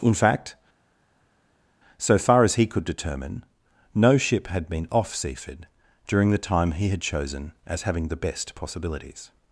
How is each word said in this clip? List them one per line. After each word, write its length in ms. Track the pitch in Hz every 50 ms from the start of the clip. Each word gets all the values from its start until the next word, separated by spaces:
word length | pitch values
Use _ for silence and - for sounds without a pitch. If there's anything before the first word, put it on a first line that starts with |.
In 120 | - 117 104
fact, 420 | - 104 107 131 - - - - _ _ _ _ _ _ _ _ _ _ _ _ _ _ _ _ _ _ _ _ _ _ _ _ _ _ _ _
so 200 | _ - - 110
far 260 | 95 - - 123 127 120
as 120 | 101 -
he 100 | - 113
could 180 | - - 98 82
determine, 600 | - 85 - - - 71 67 67 71 - - - _ _ _ _ _ _ _ _ _ _
no 240 | 107 110 123 139
ship 300 | 135 - - 120 98 -
had 220 | - 95 92 80 80
been 200 | 85 80 82 -
off 240 | - 117 101 - -
Seaford 540 | - - 71 65 - - - 69 85 - _ _ _ _ _ _ _ _
during 240 | - 104 101 101 104
the 80 | 104
time 340 | 101 - - 101 85 85 87
he 180 | 78 80 101 98
had 120 | 98 85
chosen 520 | - - - 76 71 69 69 69 71 80 _ _ _
as 180 | - 85 82 -
having 240 | 104 85 82 82
the 80 | 80 82
best 380 | 76 - 87 - - - - -
possibilities. 800 | - 78 - - 85 87 85 78 69 - - - - - - _ _ _ _